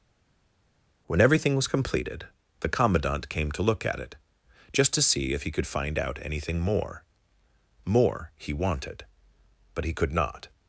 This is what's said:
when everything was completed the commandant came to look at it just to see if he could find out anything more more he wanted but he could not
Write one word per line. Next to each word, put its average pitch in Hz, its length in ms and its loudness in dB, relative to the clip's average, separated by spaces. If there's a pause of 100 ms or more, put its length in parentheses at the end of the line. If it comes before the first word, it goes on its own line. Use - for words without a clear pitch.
(1080)
when 87 140 4
everything 139 340 6
was 135 120 0
completed - 580 -2 (360)
the - 80 -2
commandant 76 600 2
came 76 220 -2
to 92 120 -4
look 107 220 0
at - 140 -2
it 64 160 -12 (580)
just 139 220 4
to 147 80 2
see 67 300 0
if 71 100 -4
he 80 80 -4
could 71 160 -2
find 76 320 -2
out 67 240 -4
anything 76 360 -4
more 92 440 -2 (840)
more 104 500 2
he - 140 -10
wanted 76 540 -4 (680)
but 71 100 -4
he 80 80 -2
could 76 180 0
not 73 360 -2 (220)